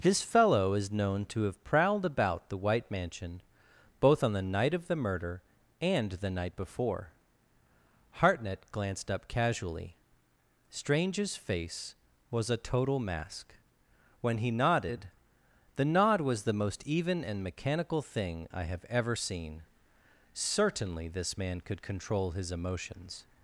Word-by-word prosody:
This 185 +3 +5
fellow 190 - +6
is 100 0 -1
known 100 -1 0
to 110 +2 -2
have 100 -3 -3
prowled 190 +6 +4
about 100 - 0
the 100 - -6
White 105 +4 +1
mansion 90 -2 -7 0.6
both 145 +3 +7
on - - +4
the 95 -2 -1
night 100 - +2
of 175 -1 -2
the 175 - +1
murder 90 - -3 0.4
and 125 - +1
the 95 +1 -4
night 90 -2 -4
before." - - -4 1.0
Hartnett 95 -4 +2
glanced 100 -2 -4
up 95 - -4
casually. 95 -7 -2 0.7
Strange's 185 +7 0
face 85 -8 -5 0.4
was 115 -2 -1
a 120 - +3
total 130 +3 0
mask. 85 -8 -7 0.7
When 115 -1 +1
he 120 +2 0
nodded, 120 - +2 0.7
the 135 - +2
nod 200 +7 +6
was 125 -7 0
the 115 - +1
most 105 -2 -2
even 170 +1 0
and 100 -2 -5
mechanical 150 - -2
thing 85 - -5
I 90 - -5
have 90 +1 -7
ever 120 -1 +1
seen. 80 -7 -5 0.7
Certainly 95 - 0
this 90 +3 -4
man 90 -2 -4
could 95 -2 -8
control 95 -1 -3
his 90 -1 -5
emotions! 90 0 -7
105 Hz, 140 wpm, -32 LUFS, 90-135 Hz, 1.0 s, both